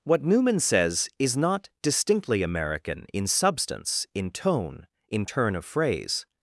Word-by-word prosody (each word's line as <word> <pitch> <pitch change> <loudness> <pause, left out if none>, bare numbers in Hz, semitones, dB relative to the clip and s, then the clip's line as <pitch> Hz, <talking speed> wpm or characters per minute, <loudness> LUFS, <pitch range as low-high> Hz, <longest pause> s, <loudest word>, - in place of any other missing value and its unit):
What 165 +1 +2
Newman 225 +4 +4
says 85 - +3
is 135 -1 +1
not 180 +5 0
distinctly 150 - +2
American 80 -4 -4
in 100 0 -3
substance, - - +1
in 95 -2 -4
tone, 140 - -3 0.2
in 105 -2 -3
turn 110 -2 -1
of 85 - -7
phrase. - - -2
125 Hz, 140 wpm, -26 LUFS, -, 0.2 s, Newman